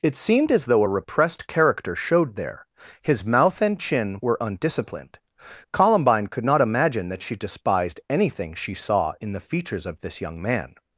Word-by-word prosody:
It 155 -4 +2
seemed 265 - +3
as 230 - +3
though 120 -4 +4
a 105 - +4
repressed 150 - -1
character 160 -1 +2
showed 165 -10 +1
there. - - -9 0.4
His - - 0
mouth 130 - +4
and 210 -3 +1
chin 100 -4 -1
were 120 -1 +1
undisciplined. 105 -5 -5 0.5
Columbine 105 -2 +4
could 125 +2 -7
not 145 +2 +4
imagine 120 - +1
that 95 0 -8
she - - -5
despised 90 -3 -2
anything 80 -1 -1
she - - -4
saw - - -1
in 105 -2 -8
the 100 - -7
features 110 - -5
of 85 -3 -9
this - - -10
young 80 +2 -9
man. 120 +4 -3
120 Hz, 175 wpm, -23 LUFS, 100-160 Hz, 0.5 s, though